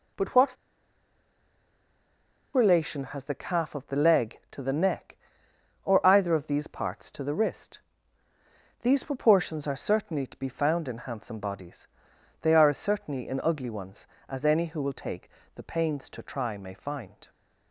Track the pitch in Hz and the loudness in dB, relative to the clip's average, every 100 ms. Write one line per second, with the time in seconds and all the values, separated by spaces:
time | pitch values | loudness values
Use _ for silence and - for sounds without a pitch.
0 | _ - 190 247 277 - _ _ _ _ | _ -6 2 4 4 0 _ _ _ _
1 | _ _ _ _ _ _ _ _ _ _ | _ _ _ _ _ _ _ _ _ _
2 | _ _ _ _ _ 262 214 170 151 143 | _ _ _ _ _ 2 6 4 2 -6
3 | 135 147 - 135 - 175 160 139 - 139 | -6 -8 -6 -8 -2 -2 -2 -8 -4 2
4 | 160 156 117 - _ - 131 143 185 151 | 4 4 0 -8 _ -6 -2 0 0 -2
5 | _ _ _ _ _ _ _ _ - 190 | _ _ _ _ _ _ _ _ 2 4
6 | 185 202 175 160 139 143 - - 98 - | 6 6 4 0 2 -2 -2 -4 -4 -4
7 | - - 135 156 214 - - - _ _ | -10 -6 -4 0 -2 -2 -10 -14 _ _
8 | _ _ _ _ _ _ _ _ 240 269 | _ _ _ _ _ _ _ _ 0 0
9 | - 269 233 196 - 156 147 139 - 214 | 0 2 6 6 4 -4 -4 -4 0 0
10 | - 151 131 - 131 - 147 170 143 117 | 0 -4 -4 -6 -8 0 0 0 -2 -6
11 | 131 113 - 110 101 98 87 - - _ | -8 -10 -8 -6 -6 -6 -10 -14 -20 _
12 | _ _ _ _ 160 160 151 143 - 208 | _ _ _ _ 2 6 4 2 -2 -2
13 | - 135 - 135 160 147 127 107 95 101 | -4 -6 -4 -2 0 -2 -4 -6 -8 -12
14 | - _ - 135 151 156 170 160 139 135 | -18 _ -10 -2 2 2 0 -2 -4 -4
15 | 123 90 - - _ - - 165 165 143 | -6 -8 -10 -20 _ -16 -6 -2 0 -2
16 | - - - 139 120 104 95 92 - 143 | -6 -12 -8 -4 -4 -4 -10 -10 -8 -8
17 | 98 104 - _ _ _ _ | -10 -16 -20 _ _ _ _